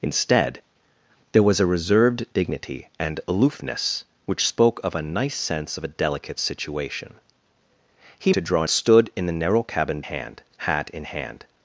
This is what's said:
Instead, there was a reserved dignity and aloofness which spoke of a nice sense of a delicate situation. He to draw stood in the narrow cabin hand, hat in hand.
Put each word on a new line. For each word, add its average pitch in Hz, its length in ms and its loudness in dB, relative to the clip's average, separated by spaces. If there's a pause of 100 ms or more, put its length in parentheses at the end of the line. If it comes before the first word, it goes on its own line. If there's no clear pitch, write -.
Instead, - 580 0 (720)
there 107 120 6
was 101 160 4
a 98 60 4
reserved 104 680 2
dignity 71 540 -4 (120)
and 78 280 -4
aloofness 92 760 -2 (220)
which - 220 -2
spoke - 380 2
of 90 120 -2
a 82 60 -2
nice 95 340 -4
sense - 420 -4
of 76 60 -8
a 76 60 -8
delicate 73 500 -4
situation. 73 760 -6 (1040)
He 190 160 2
to 95 80 2
draw 82 280 2
stood 113 480 4
in 90 100 -2
the 85 60 -2
narrow 87 300 2
cabin 76 380 -2
hand, 64 420 -10 (160)
hat 73 360 -2
in 78 100 -8
hand. 62 420 -12 (200)